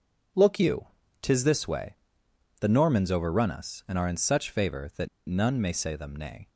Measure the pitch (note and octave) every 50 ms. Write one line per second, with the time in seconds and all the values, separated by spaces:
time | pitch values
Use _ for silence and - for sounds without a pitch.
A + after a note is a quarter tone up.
0 | _ _ _ _ _ _ _ F3+ G3 G#3 G3+ - F#3 D#3 C2+ - - _ _ _
1 | _ _ _ _ - - C3+ B2+ B2 D3+ D3+ - - - D#2 C2 - - - _
2 | _ _ _ _ _ _ _ _ _ _ _ _ - G#2 A2 C3 D#3 E3 C3+ G2+
3 | F#2+ F2 F#2 F2 E2 E2+ D#2+ G#2+ A#2 F#2 B1+ - - - - - _ - F#2 F#2
4 | F2 F2+ F2 - - - C#3 D3 - - - G#2+ G2+ F2 C#2 C#2 C#2 D#2 _ -
5 | F2 - _ _ _ - F2+ F#2 G#2+ B2 C#3 B2+ G#2 F2 E2+ - - D#2+ D#2 D2
6 | D2+ C#2+ C#2+ D2 D2+ - - - - _ _